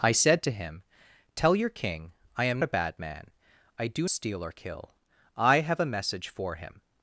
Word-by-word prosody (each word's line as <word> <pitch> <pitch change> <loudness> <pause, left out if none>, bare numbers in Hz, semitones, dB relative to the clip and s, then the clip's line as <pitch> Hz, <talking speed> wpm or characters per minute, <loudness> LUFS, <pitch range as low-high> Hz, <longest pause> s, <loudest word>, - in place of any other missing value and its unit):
I 115 +1 +6
said 155 +9 +7
to 145 - 0
him, 85 - -10 0.5
"Tell 160 +3 +5
your 230 +4 0
king 85 - -7 0.2
I 120 - +1
am 125 0 +1
a - - -3
bad - - -1
man; 80 0 -11 0.5
I 115 - -2
do 155 +10 -3
steal 100 - -3
or 80 - -8
kill; - - -13 0.4
I 145 +4 +7
have 170 +2 -2
a 175 - +2
message 100 - -3
for - - -7
him. - - -16
115 Hz, 195 wpm, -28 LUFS, -, 0.5 s, said